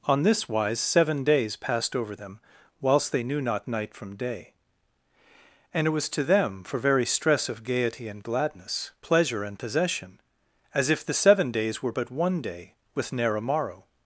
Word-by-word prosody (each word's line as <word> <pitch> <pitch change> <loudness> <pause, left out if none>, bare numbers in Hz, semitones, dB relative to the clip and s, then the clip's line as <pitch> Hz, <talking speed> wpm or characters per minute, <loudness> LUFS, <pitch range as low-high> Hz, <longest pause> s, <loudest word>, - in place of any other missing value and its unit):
On 140 0 +3
this 215 - +3
wise 110 0 0
seven 155 -3 +3
days 130 -8 +3
passed 115 +2 -2
over 110 -5 -3
them 100 0 -14 0.4
whilst 135 +2 +3
they 120 - 0
knew 145 +4 -2
not 120 -3 -3
night 110 -3 -4
from 100 -1 -12
day 120 +2 -7 1.2
and 155 -1 +1
it - - +3
was 155 -1 -1
to 145 - -1
them, 140 - +2
for 100 - -5
very 135 -3 +3
stress 150 +3 +3
of 110 -1 -8
gaiety 120 -1 -2
and 105 -1 -12
gladness, 115 -5 -3
pleasure 165 -11 +2
and 100 -1 -9
possession, 120 - -2 0.5
as 140 0 +2
if 155 - +2
the - - -2
seven 200 -10 +6
days 110 -1 -2
were 125 - -2
but 120 +1 -4
one 170 +5 0
day 85 - -10 0.2
with - - -4
ne'er 120 -4 +1
a 105 - -3
morrow. 145 +6 -3
125 Hz, 185 wpm, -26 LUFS, 110-150 Hz, 1.2 s, seven